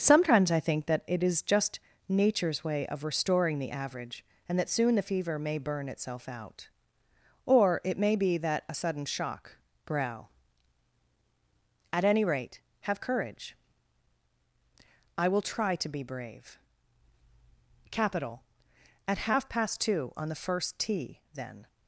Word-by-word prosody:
Sometimes 290 - +8
I 165 -1 +4
think 155 -1 -1
that 160 -1 +2
it 180 0 -1
is 180 -3 +2
just 205 0 +2 0.3
Nature's 190 -6 +2
way 150 -3 -2
of 145 0 -7
restoring 165 0 +2
the 130 - -5
average, 130 -4 -8 0.2
and 175 - 0
that 180 - +1
soon 235 +1 +4
the 200 - +2
fever 185 -5 -2
may 150 +1 -3
burn 145 0 -5
itself 125 -1 -8
out. 120 -6 -12 0.8
Or 215 -9 +6
it 185 0 -2
may 210 +1 +4
be 190 -4 +1
that 155 -2 -1
a 160 - -8
sudden 160 -2 -3
shock... - - -5 0.3
brow 130 -7 -4 1.6
At 175 +3 +1
any 210 +2 +5
rate, 140 - -2 0.2
have 200 0 -2
courage." 250 -5 -4 1.6
"I 170 +1 +2
will 200 +3 +3
try 200 -2 -1
to 160 -2 -3
be 145 -2 -7
brave." 120 - -12 1.3
"Capital! 175 - -2 0.6
At 200 - +1
half 265 +4 +1
past 225 -2 -1
two 165 - 0
on 155 0 -5
the 160 - -5
first 180 +4 -3
tee, 210 -5 -3
then." - - -11
170 Hz, 145 wpm, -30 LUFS, 145-200 Hz, 1.6 s, Sometimes